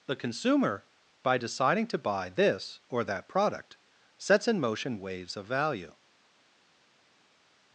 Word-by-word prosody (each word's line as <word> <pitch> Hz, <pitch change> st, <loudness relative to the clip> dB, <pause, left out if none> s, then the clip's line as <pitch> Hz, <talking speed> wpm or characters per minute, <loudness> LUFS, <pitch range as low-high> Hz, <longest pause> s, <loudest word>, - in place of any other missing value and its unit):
The 140 Hz, -, -1 dB
consumer, 250 Hz, -, +1 dB, 0.3 s
by 130 Hz, -1 st, +4 dB
deciding 130 Hz, -, +2 dB
to 190 Hz, -, -2 dB
buy 95 Hz, -, -2 dB
this 90 Hz, -, +1 dB
or -, -, 0 dB
that -, -, -5 dB
product, -, -, -1 dB, 0.4 s
sets 205 Hz, +3 st, +4 dB
in 225 Hz, -7 st, +3 dB
motion 115 Hz, -1 st, -2 dB
waves 90 Hz, -2 st, -8 dB
of 105 Hz, -2 st, -10 dB
value. 130 Hz, -, -2 dB
130 Hz, 125 wpm, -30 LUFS, -, 0.4 s, by